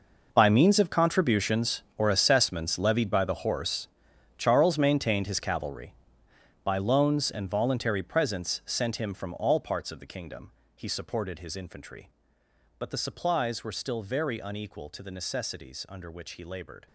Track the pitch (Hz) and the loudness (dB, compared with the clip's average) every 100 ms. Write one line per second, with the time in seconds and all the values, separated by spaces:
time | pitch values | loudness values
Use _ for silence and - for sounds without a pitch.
0 | _ _ _ - 107 107 180 208 185 - | _ _ _ 6 8 8 8 6 4 4
1 | 165 - 147 107 - 110 117 - _ - | 4 4 2 2 2 0 0 -6 _ 0
2 | 107 98 - 135 - 87 82 - 101 113 | 2 4 4 4 4 -2 -4 0 2 2
3 | 107 98 92 85 110 76 - - - _ | 2 0 0 -2 -2 -2 -4 -8 -10 _
4 | _ _ _ - 123 127 170 147 143 143 | _ _ _ -2 4 6 6 4 4 4
5 | 117 101 101 95 - 85 73 65 60 - | 2 0 0 -4 -2 -2 -4 -8 -14 -18
6 | _ _ _ _ _ _ - 95 101 135 | _ _ _ _ _ _ -2 0 4 4
7 | 147 147 139 - 98 104 123 127 120 101 | 4 2 -2 -4 -2 0 0 0 0 -2
8 | 90 165 139 95 90 - - - 117 - | 0 0 0 -2 -4 -8 -6 -4 -2 -2
9 | 107 95 90 - 117 156 - 92 - 73 | -6 -4 -8 -2 0 0 0 -4 -4 -14
10 | 69 92 82 62 - _ _ _ 104 - | -12 -12 -10 -12 -16 _ _ _ -8 -8
11 | 87 117 95 82 85 95 90 - - 52 | -4 -4 -4 -6 -10 -10 -10 -14 -16 -18
12 | - _ _ _ _ _ _ _ 120 135 | -20 _ _ _ _ _ _ _ -8 -6
13 | - - 175 165 120 117 113 - - 117 | -6 -4 0 0 0 -4 -8 -8 -4 -4
14 | 98 131 156 117 101 104 104 95 76 - | -2 -2 -2 -4 -6 -8 -8 -10 -12 -12
15 | 98 92 - 131 - 113 67 69 - 95 | -10 -8 -6 -6 -6 -10 -12 -14 -12 -12
16 | 85 82 80 - 85 92 85 52 - | -10 -12 -12 -12 -10 -8 -10 -16 -18